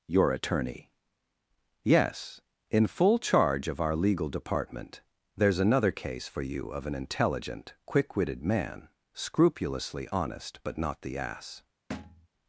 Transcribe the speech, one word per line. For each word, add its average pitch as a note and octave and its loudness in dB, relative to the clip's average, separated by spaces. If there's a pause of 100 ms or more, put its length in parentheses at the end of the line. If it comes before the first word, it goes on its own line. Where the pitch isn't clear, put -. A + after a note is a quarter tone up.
"Your E2+ 4
attorney." C2 -4 (920)
"Yes, - 2 (280)
in A2 4
full G#3 2
charge D2 2
of D2 -4
our D#2+ 2
legal E2+ 2
department. C2+ -6 (360)
There's G2+ 4
another G#2+ 4
case - -8
for - -6
you C2+ -6
of C2+ -8
an C#2+ -4
intelligent, C2+ -4 (120)
quick - 0
witted C#2 0
man, C2+ -2 (240)
scrupulously C#2+ 0
honest D2 -4
but - -6
not D#2 -4
the C2+ -6
ass. - -10 (840)